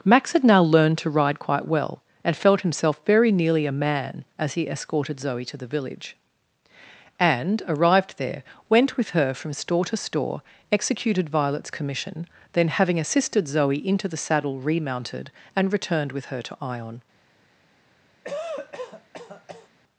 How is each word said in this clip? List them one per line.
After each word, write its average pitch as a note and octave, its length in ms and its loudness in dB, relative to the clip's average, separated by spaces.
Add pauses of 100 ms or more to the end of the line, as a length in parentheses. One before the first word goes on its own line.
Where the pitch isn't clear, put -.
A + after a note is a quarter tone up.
Max B3 300 4
had D4 100 4
now G3+ 200 8
learned D#3+ 360 6
to D#3+ 120 -4
ride C#3+ 260 2
quite C#3+ 300 -4
well, D3+ 340 -2 (220)
and E3 120 0
felt G3 260 4
himself D#3 440 0
very A3 260 4
nearly D#3+ 360 2
a C#3 40 -2
man C#3 540 -2 (120)
as D3+ 160 -2
he E3 140 -2
escorted C#3+ 520 -4
Zoe B2+ 260 -6
to - 120 -12
the B2+ 100 -12
village, C3+ 500 -8 (1040)
and, E3+ 480 2
arrived F3 500 2
there, C3+ 260 -6 (260)
went A#3+ 260 4
with A#3+ 140 -2
her C3+ 240 2
from D3+ 180 -8
store F3 340 -2
to G#3+ 120 -6
store, D3 440 -4 (300)
executed G3+ 560 -2
Violet's C#3+ 420 -2
commission, D3 580 -8 (260)
then E3+ 160 2
having F3 280 2
assisted F3 500 0
Zoe C#3+ 380 0
into F#3+ 220 0
the E3 100 -6
saddle C#3+ 440 -2
remounted, C3 680 -4 (220)
and F#3+ 180 0
returned D#3 420 -2
with C3+ 120 -8
her B2+ 180 -8
to - 180 -12
Ion. A#2 400 -8 (3000)